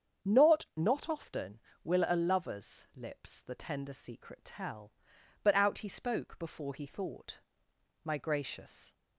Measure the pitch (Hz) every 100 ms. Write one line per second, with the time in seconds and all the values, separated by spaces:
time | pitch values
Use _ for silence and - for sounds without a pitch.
0 | _ _ 196 226 311 302 - - 170 285
1 | - 311 - 120 98 113 _ _ 151 180
2 | - 175 170 185 156 101 - - - -
3 | 120 - - - - 127 - 143 139 135
4 | - 113 - - - - 180 107 107 _
5 | _ - - _ 208 196 202 - 208 -
6 | 247 220 123 - 165 - 139 135 143 -
7 | 180 - - - _ _ _ _ _ _
8 | 156 151 160 147 135 - 151 - - _
9 | _